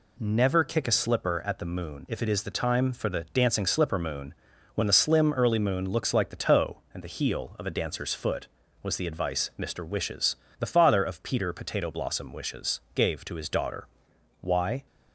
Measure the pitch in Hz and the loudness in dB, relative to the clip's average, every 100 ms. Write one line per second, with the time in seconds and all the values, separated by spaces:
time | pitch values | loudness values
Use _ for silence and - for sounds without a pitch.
0 | _ - 107 110 131 165 156 160 123 - | _ -6 0 4 4 4 2 -2 0 0
1 | - 117 90 87 - 95 87 87 82 71 | 2 0 0 -2 -2 -4 -2 -2 -4 -6
2 | - 113 110 104 - - 123 123 131 123 | -8 -4 0 0 -2 -2 0 2 0 -2
3 | 107 90 - 123 123 107 95 - 147 92 | -2 -2 -2 2 2 2 0 2 2 2
4 | 82 71 69 - _ _ _ - 107 - | 0 -4 -8 -12 _ _ _ -2 2 2
5 | - 160 156 143 123 113 101 92 92 113 | 4 4 4 4 2 4 2 0 0 -2
6 | - 117 101 - - 131 80 - _ 98 | 2 0 0 -4 4 4 4 -6 _ -12
7 | 85 - 143 78 65 - 95 85 80 - | -10 -2 0 0 -4 -6 -4 -2 -4 -4
8 | 73 - 110 71 - _ _ _ 98 - | -6 -2 -2 -2 -8 _ _ _ -6 -4
9 | 87 80 76 69 - - - - 82 98 | -4 -2 -2 -2 -6 -6 -6 -6 -4 -4
10 | - - - - _ _ 113 175 165 104 | -4 -2 -4 -4 _ _ 2 6 6 6
11 | 90 - - 127 92 85 - 104 85 78 | 2 -4 -4 -2 -2 -4 -4 -4 -4 -4
12 | 65 - 71 73 - 62 55 - _ - | -4 -4 -6 -8 -8 -8 -6 -6 _ 0
13 | 107 98 - 82 76 87 67 50 - _ | 0 0 -6 -8 -2 -2 -2 -6 -14 _
14 | _ _ _ _ 92 90 92 131 _ _ | _ _ _ _ 0 0 0 -4 _ _
15 | _ | _